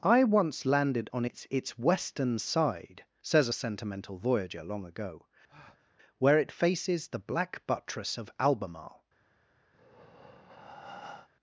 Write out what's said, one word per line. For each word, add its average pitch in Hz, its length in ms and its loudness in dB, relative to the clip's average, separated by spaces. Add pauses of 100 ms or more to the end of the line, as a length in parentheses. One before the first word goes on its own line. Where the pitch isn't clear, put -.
"I 240 200 8
once 202 420 2
landed 135 460 2
on 120 140 0
its - 280 -6
its - 280 -4
western 127 600 0
side," 107 640 -2 (180)
says 143 260 4
a 117 60 -2
sentimental 101 640 -6
voyager 92 480 -2
long 101 200 -6
ago, 87 440 -10 (880)
"where 143 220 6
it - 120 0
faces 175 580 0
the 113 100 -8
black 156 480 -4
buttress - 500 -4
of 110 220 -10
Albemarle. 98 680 -2 (2500)